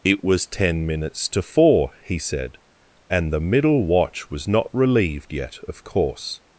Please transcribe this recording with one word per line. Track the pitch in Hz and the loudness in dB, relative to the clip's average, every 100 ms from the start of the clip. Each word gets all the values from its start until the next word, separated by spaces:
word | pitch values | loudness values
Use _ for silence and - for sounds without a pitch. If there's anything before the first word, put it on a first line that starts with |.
"It | 95 98 | 0 0
was | 92 92 - | 2 0 -2
ten | - 92 82 | -2 0 0
minutes | 80 78 78 - - | -2 -4 -6 -6 -4
to | 98 | -4
four," | - - 165 104 69 - | -2 4 4 4 0 -8
he | - 87 | -6 -6
said, | - 71 64 - _ _ _ _ _ | -4 -6 -8 -12 _ _ _ _ _
"and | 90 80 | 0 0
the | 78 | -2
middle | 82 123 156 147 | 2 2 2 2
watch | 87 90 82 - - | 4 2 2 -4 -10
was | 73 101 | -8 0
not | 107 - | 0 0
relieved | 123 131 123 90 73 - | 0 2 2 0 -4 -8
yet | 73 62 - - | -8 -8 -12 -14
of | - | -14
course. | - 101 73 - - - _ | -4 0 0 -4 -14 -14 _